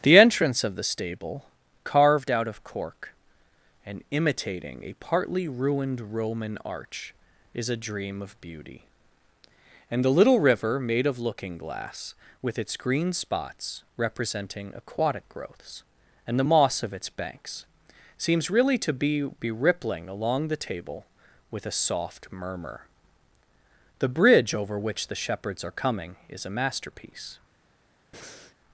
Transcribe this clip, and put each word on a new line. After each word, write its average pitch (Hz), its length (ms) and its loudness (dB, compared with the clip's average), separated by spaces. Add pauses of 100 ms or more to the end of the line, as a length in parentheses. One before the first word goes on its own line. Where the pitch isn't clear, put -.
The 156 140 10
entrance 196 460 8
of 101 120 -2
the 92 80 -6
stable, 90 600 -6 (380)
carved 147 480 6
out 117 160 2
of - 160 -10
cork, - 500 -10 (720)
and 101 240 -10
imitating 98 760 -2
a - 120 -10
partly 180 520 -2
ruined 135 540 -2 (100)
Roman 110 540 -4
arch, - 480 -10 (400)
is 117 160 -4
a 120 80 -2
dream 101 420 -8
of 98 220 -12
beauty; 80 400 -14 (1080)
and 123 120 0
the 131 60 4
little 214 300 6
river 127 400 4
made 120 260 0
of 131 140 -2
looking 107 360 -6
glass, 73 600 -10 (260)
with 127 160 -4
its - 200 -6
green 156 360 0
spots - 680 -6 (120)
representing 104 800 -6
aquatic - 540 -2
growths - 540 -14 (420)
and 120 140 0
the 135 40 2
moss 143 400 4
of 101 120 -4
its - 160 -10
banks, - 560 -10 (520)
seems 170 320 2
really 254 280 4
to - 160 0
be 147 340 0 (140)
be 117 100 -2
rippling 110 560 0
along 117 400 -2
the 151 80 -2
table 85 520 -8 (440)
with 107 140 -8
a 101 80 -4
soft - 580 -4
murmur. 90 520 -8 (1160)
The 135 80 2
bridge 156 460 6
over 104 260 -4
which 107 280 -4
the - 140 -6
shepherds 104 400 -4
are 87 100 -8
coming 92 440 -4 (140)
is - 160 -12
a 101 100 -8
masterpiece. - 840 -8 (1300)